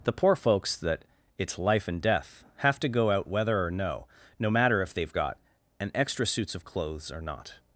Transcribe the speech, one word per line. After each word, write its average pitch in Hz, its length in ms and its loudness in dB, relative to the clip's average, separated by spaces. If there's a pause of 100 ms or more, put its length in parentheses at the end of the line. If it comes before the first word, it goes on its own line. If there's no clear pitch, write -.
The 120 80 2
poor 185 240 4
folks - 420 2
that 80 280 -2 (320)
it's - 220 -6
life 101 280 2
and 87 140 -4
death 98 420 0 (140)
have 139 220 0
to 151 100 -2
go 113 220 2
out 98 160 0
whether 104 360 0
or 85 80 -2
no, 90 360 -4 (320)
no 107 100 0
matter 113 320 4
if 92 120 -4
they've 82 200 -4
got 76 260 -2 (440)
an 101 120 -4
extra 131 320 -2
suits - 300 -4
of 90 100 -10
clothes 78 480 -6
or 76 100 -10
not. 76 380 -12 (160)